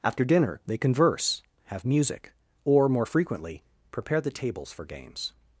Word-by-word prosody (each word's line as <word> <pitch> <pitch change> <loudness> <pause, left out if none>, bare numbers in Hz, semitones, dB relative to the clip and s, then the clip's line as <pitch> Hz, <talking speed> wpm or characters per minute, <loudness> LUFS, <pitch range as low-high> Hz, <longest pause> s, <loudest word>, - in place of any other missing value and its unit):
After 130 - 0
dinner, 165 0 +3
they 110 +1 -4
converse, 145 +6 +2 0.2
have 95 +2 -11
music, 145 +2 0 0.3
or 140 -1 +6
more 120 -3 +1
frequently, 95 - -3 0.3
prepare 155 +1 -2
the 150 -3 -4
tables 125 -3 -7
for - - -13
games. 65 -2 -9
135 Hz, 150 wpm, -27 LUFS, 115-150 Hz, 0.3 s, or